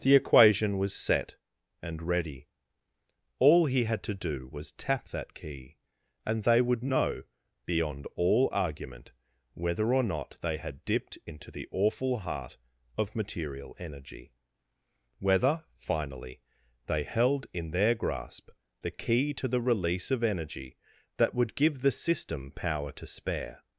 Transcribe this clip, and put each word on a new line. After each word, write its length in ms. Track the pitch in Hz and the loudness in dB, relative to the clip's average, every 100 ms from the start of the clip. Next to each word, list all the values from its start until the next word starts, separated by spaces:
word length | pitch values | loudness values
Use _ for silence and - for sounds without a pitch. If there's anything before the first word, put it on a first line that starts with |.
The 140 | 135 | 8
equation 640 | 135 135 135 110 101 104 98 | 6 8 8 10 8 0 2
was 160 | 98 | 0
set 400 | - - 80 - - _ _ _ _ | 0 2 2 0 -14 _ _ _ _
and 220 | 85 82 | -8 -6
ready. 460 | 82 87 80 67 - _ _ _ _ _ _ _ _ _ | 0 0 -2 -10 -16 _ _ _ _ _ _ _ _ _
All 280 | 135 175 | 6 6
he 180 | 156 131 | 4 2
had 180 | 113 110 | 0 -2
to 120 | - | -2
do 340 | 98 82 69 65 | -4 -2 -4 -6
was 220 | 73 78 | -10 -10
tap 380 | - - 131 - | -8 -4 -4 -2
that 240 | 80 - | -8 -8
key 440 | - 80 69 64 _ _ _ _ _ - | -10 -10 -10 -14 _ _ _ _ _ -4
and 180 | 113 | -2
they 180 | 113 120 | 2 2
would 200 | 123 120 | 2 0
know, 420 | 127 135 87 64 - _ _ _ - | 0 0 -2 -4 -12 _ _ _ -2
beyond 400 | 85 78 69 71 - | 0 0 -4 -8 0
all 340 | 90 110 135 | 2 4 2
argument, 600 | 101 87 73 67 62 - _ _ _ _ | 0 -2 -4 -10 -10 -16 _ _ _ _
whether 400 | - 85 87 110 | -4 -2 0 2
or 100 | 131 | 2
not 340 | 117 80 65 - | 2 -2 -6 -6
they 160 | 82 78 | -4 -4
had 280 | 80 69 - | -6 -8 -2
dipped 320 | 113 _ - - | -2 _ -14 -12
into 260 | 76 - | -12 -10
the 160 | 73 53 | -10 -6
awful 480 | 92 104 - 131 120 | 0 0 0 -4 -2
heart 380 | 90 73 62 - _ _ _ - | -4 -6 -6 -16 _ _ _ -4
of 180 | 104 113 | -2 -2
material 600 | 104 92 76 67 69 - | -4 -4 -4 -6 -10 -10
energy; 540 | 87 71 69 58 62 _ _ _ _ _ _ _ _ _ | -10 -10 -12 -16 -16 _ _ _ _ _ _ _ _ _
whether, 480 | 95 95 123 160 _ | 4 4 4 0 _
finally, 680 | _ - 80 73 65 64 62 _ _ _ _ - | _ -2 -2 -2 -6 -10 -12 _ _ _ _ -2
they 180 | 78 | -2
held 440 | 73 113 127 143 - | 0 0 0 0 -4
in 200 | 90 82 | -8 -4
their 220 | 85 110 | 0 0
grasp 560 | 117 85 65 58 - - - _ _ | 2 -2 -4 -8 -14 -18 -20 _ _
the 120 | 90 | -8
key 420 | - - 120 147 | -6 0 2 0
to 160 | 139 127 | -4 -2
the 100 | 123 | -2
release 520 | 120 113 85 90 - | 0 0 0 -2 -2
of 120 | 127 | 0
energy 540 | 113 92 78 69 65 _ _ _ _ - | 0 -2 -4 -8 -12 _ _ _ _ 0
that 160 | 113 | 0
would 220 | 120 113 - | 2 -2 2
give 260 | 156 139 | 0 2
the 100 | 135 | 0
System 640 | - - 165 - 73 69 - | 0 -2 -2 -2 -6 -6 -6
power 380 | 87 76 73 | -2 -2 -4
to 120 | - - | -8 -10
spare. 580 | - - 80 60 60 _ | -6 -4 -4 -6 -12 _